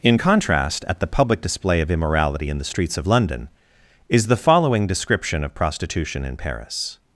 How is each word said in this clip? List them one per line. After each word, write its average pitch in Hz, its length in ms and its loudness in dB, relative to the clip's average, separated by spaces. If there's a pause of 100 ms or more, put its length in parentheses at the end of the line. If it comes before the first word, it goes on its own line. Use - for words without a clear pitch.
In 117 140 6
contrast 104 720 2
at - 140 -4
the 85 60 0
public 117 340 2
display 87 400 0
of 78 100 -2
immorality 78 580 0
in 73 100 -4
the 69 60 -6
streets - 340 -4
of 82 100 -4
London, 85 420 0 (600)
is 113 180 2
the 117 100 4
following 147 500 4
description 90 560 -2
of 71 120 -6
prostitution 82 680 -4
in 65 140 -8
Paris. - 600 -8 (160)